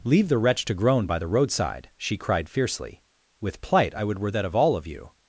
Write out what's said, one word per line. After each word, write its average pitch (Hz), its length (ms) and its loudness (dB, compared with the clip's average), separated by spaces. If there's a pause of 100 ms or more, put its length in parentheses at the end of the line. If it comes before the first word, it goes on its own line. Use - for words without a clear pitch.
Leave 170 260 4
the 139 100 4
wretch 123 260 2
to - 80 -2
groan 113 320 2
by 85 140 0
the 85 100 -4
roadside," 87 720 0
she - 180 -4
cried 87 320 -2
fiercely, 90 540 -6 (380)
"with 101 200 -6
plight 165 340 0
I 107 100 -4
would 104 140 -2
were 104 140 -2
that 101 140 -2
of 87 100 -4
all 135 200 4
of 82 120 -8
you! - 240 -14 (160)